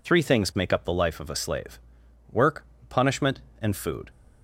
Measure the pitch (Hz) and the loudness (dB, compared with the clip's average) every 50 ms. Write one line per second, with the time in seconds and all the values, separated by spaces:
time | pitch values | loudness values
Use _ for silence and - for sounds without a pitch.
0 | _ - 170 175 147 - 143 110 98 - - 101 90 - 95 90 - - 87 90 | _ 4 2 2 4 4 2 2 2 0 0 -2 0 0 0 -2 0 -2 0 2
1 | 87 82 78 - 76 73 73 - - - 78 62 - - - - - - - - | 0 0 0 -4 -10 -8 -8 -6 -4 -4 -6 -6 -6 -12 -18 -20 -20 -20 -20 -20
2 | - - - _ _ - - 107 131 156 - - - - - _ - - - 131 | -20 -20 -20 _ _ -6 0 2 2 2 0 -4 -18 -20 -20 _ -20 -4 0 2
3 | 127 139 127 - 147 - - - - - - - 110 107 98 - - 85 69 57 | 2 2 0 0 -2 -2 -2 -4 -12 -20 -12 -4 -4 -2 -2 -2 -4 -6 -6 -6
4 | - - - - - - - - | -10 -14 -20 -20 -20 -20 -20 -20